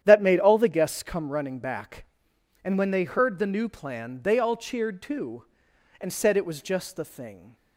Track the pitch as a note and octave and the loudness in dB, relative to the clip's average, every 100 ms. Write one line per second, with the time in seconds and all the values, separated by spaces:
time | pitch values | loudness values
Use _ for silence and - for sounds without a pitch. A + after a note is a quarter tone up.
0 | G3+ G#3 F#3+ F3+ G3 A3 A3+ D#3+ D#3 - | 8 8 8 6 6 6 4 2 0 -2
1 | - F3 D3 D3 C#3 C3 C3 A#2+ A#2 - | -8 -8 -4 -6 -6 -8 -8 -8 -10 -20
2 | - _ _ _ _ _ F#3 F#3+ G3 F#3+ | -20 _ _ _ _ _ -4 0 0 0
3 | E3+ - B3+ F3 G3+ G3 A3+ - C#3+ A#2 | -2 0 0 0 -2 -2 -4 -6 -10 -8
4 | A#2 B2+ D3+ A#3 A#3 A#3 - A#3+ A3 F#3 | -10 -6 0 2 0 -4 -6 -4 -4 -6
5 | - D4 C#3 A2+ _ _ _ _ _ _ | -10 -8 -8 -10 _ _ _ _ _ _
6 | F#3 - G#3+ G3 E3+ D3+ - F#3 - - | -10 0 2 2 -2 -10 -4 -4 -4 -12
7 | D3+ - A#2+ F#2+ G2 A#2+ _ | -12 -12 -16 -16 -20 _ _